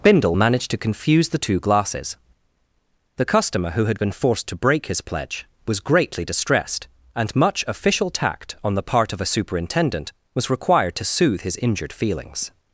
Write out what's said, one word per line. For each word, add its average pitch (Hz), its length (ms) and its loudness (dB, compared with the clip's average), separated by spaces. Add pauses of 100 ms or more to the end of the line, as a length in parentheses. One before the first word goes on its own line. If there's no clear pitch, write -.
Bindle 156 320 6
managed 113 380 2
to 98 60 -2
confuse 156 520 2
the 156 80 -2
two 95 220 0
glasses. 101 560 0 (1000)
The 127 80 0
customer 90 460 0
who 107 140 0
had 104 140 -2
been 101 140 0
forced - 340 0
to 90 80 -8
break 139 300 0
his - 160 -4
pledge - 440 -8 (220)
was 104 140 -2
greatly 143 420 0
distressed, - 640 -2 (300)
and 110 180 -2
much 170 320 2
official 107 420 -2
tact - 540 -4
on 101 120 0
the 98 80 -2
part 117 280 0
of 95 80 -6
a 92 60 -2
superintendent 92 880 -2 (200)
was - 160 -2
required 131 460 2
to - 100 -8
soothe 117 360 2
his 92 160 -4
injured 107 340 -2
feelings. - 600 -4 (220)